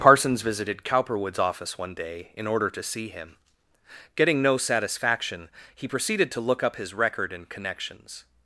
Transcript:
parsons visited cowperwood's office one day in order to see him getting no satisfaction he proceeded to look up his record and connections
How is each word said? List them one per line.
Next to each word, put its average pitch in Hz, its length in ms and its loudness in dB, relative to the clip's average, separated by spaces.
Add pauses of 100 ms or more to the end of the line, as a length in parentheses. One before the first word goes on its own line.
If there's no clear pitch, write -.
parsons 135 400 8
visited 104 400 -4
cowperwood's 110 560 0
office 90 400 -2
one 90 160 -8
day 85 400 -10
in 107 140 -8
order 107 240 0
to 98 100 -8
see 110 280 -8
him 82 280 -14 (800)
getting 156 260 4
no 135 160 4
satisfaction 113 880 -2 (280)
he 131 120 -8
proceeded 175 440 0
to 123 100 -4
look 123 220 0
up - 140 -2
his 95 140 -8
record 101 400 -2
and 87 160 -12
connections - 800 -10 (200)